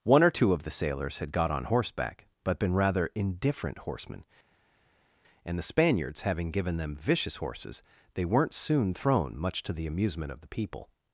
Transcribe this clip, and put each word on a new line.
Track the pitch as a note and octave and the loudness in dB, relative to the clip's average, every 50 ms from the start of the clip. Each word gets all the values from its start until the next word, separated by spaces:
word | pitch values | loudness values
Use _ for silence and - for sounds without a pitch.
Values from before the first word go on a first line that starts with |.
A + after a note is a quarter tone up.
| _ | _
One | G#2 C3 D3 E3+ | 6 6 8 8
or | F3 | 6
two | - - B2+ G2 | 6 4 4 4
of | F#2 D2+ C#2+ | 4 2 0
the | D#2 | -6
sailors | - - - D2+ C#2 C#2 C#2 C#2 - - | -4 -2 -2 -2 -2 -2 -4 -6 -4 -6
had | E2 D2 | -8 -4
got | C#2+ E2+ E2 D#2+ | 0 0 0 2
on | D2 C2+ B1+ | 0 -2 0
horseback, | - A2+ B2 A2+ - _ - B1+ A1+ - - - _ _ _ _ | 2 0 2 0 0 _ -6 -6 -6 -6 -12 -20 _ _ _ _
but | F#2+ F2 | -2 0
been | - G#2+ F2+ F2+ | 2 2 2 4
rather | F#2+ G2 G2 F2+ F#2+ E2+ - _ | 4 4 4 4 2 0 0 _
indifferent | G#2+ G2+ G2 F#2 F2+ - C#3 D3 - - D2+ - - | -2 -2 -2 -2 0 -2 -2 -2 -2 -6 -6 -6 -6
horsemen, | - - C2 - - - G1+ - - _ _ _ _ _ _ _ _ _ _ _ _ _ _ _ _ _ _ _ _ _ _ _ _ | -8 -8 -8 -8 -10 -12 -14 -14 -14 _ _ _ _ _ _ _ _ _ _ _ _ _ _ _ _ _ _ _ _ _ _ _ _
and | E2+ F2 | -4 -4
the | F2 E2+ | -2 -2
Spaniards | - - - D#3+ E3+ C3 F2 C#2+ C2+ D#2 - | 0 2 4 4 4 4 2 0 -4 -6 -4
having | - G2+ F2 E2+ E2+ E2 | -2 -2 -2 0 -2 -2
given | D#2+ G2 F2+ F2+ E2+ | -2 -2 0 0 -2
them | E2 D#2+ D2+ D2 | -2 -2 -4 -6
vicious | C#2+ D2+ C3 E3+ - - D#2+ - | -4 0 0 0 0 0 -6 -6
horses, | - D#2+ C2 A#1+ - - G#1+ A1+ - _ _ _ _ _ _ _ | -6 -6 -6 -6 -8 -10 -10 -10 -12 _ _ _ _ _ _ _
they | - F2+ | -4 -2
weren't | E2+ G#2 C3 D#3+ - - | 2 2 2 2 2 -2
soon | - - - D3+ D3 A2 F#2 F2+ | -4 0 2 2 2 2 0 -2
thrown, | - - C#3 C3+ G#2+ D2+ B1+ A1 | 0 0 2 2 2 2 -2 -4
much | C2 E2 F#2 - - - | -4 -4 -2 -4 -4 -6
to | - E2+ | -6 -6
the | D#2 D#2+ | -4 -4
amusement | D#2 D2+ F2 G#2 G#2 D#2 E2+ D#2 C#2 | -4 0 0 0 0 0 -4 -6 -6
of | C2+ D2 | -8 -10
the | - | -12
people. | - - A#2 G#2+ - - A1+ G#1 _ _ _ _ _ | -10 -6 -6 -6 -6 -8 -12 -14 _ _ _ _ _